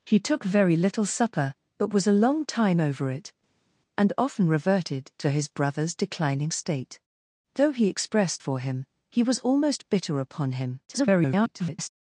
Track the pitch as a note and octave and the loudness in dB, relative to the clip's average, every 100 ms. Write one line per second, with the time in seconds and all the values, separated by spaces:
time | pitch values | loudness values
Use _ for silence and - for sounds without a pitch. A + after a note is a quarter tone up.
0 | - G#3 - D4+ G3 G#3 F#3 E3 G3 A3+ | 2 2 2 -2 2 2 4 4 2 0
1 | G3+ - A#3 - C3+ - _ _ G#3 G3+ | -4 0 -2 0 -4 -6 _ _ 0 2
2 | G#3 G3+ A#3 D#4 D4+ A#3 G#3 E3+ D3+ C3+ | 4 4 4 2 -2 0 2 4 2 0
3 | C3+ C3 - _ _ _ _ _ _ - | -4 -4 -12 _ _ _ _ _ _ 0
4 | G3+ - C4 - E3+ D#3 F#3 G3 E3 C3+ | 0 2 -2 0 2 2 2 0 0 -8
5 | C3 _ D3+ D3 D3 - C#3+ C#3+ D#3+ - | -10 _ -2 -2 -4 -2 -2 -2 -4 -4
6 | G3 - D3+ C#3 D3+ - - C#3+ B2 - | -6 -2 -2 -2 -4 -6 -4 -6 -6 -18
7 | _ _ _ _ _ - D4 B3+ G3+ - | _ _ _ _ _ 0 0 2 0 0
8 | - A3 F3+ - - C3 C3 C3 C3+ _ | -2 0 0 -4 -6 -4 -4 -6 -8 _
9 | _ A#3+ A#3 A#3 B3 C#4 D4 - - F#3+ | _ -2 0 0 0 0 0 -2 -2 -4
10 | - C#3+ C3 - C3+ B2+ B2+ B2+ _ - | -2 -4 -4 -4 -4 -2 -6 -8 _ -2
11 | C4 F#3+ D3 E3+ A3+ - E3 D#3+ - _ | 2 4 4 2 0 -2 -8 -6 -12 _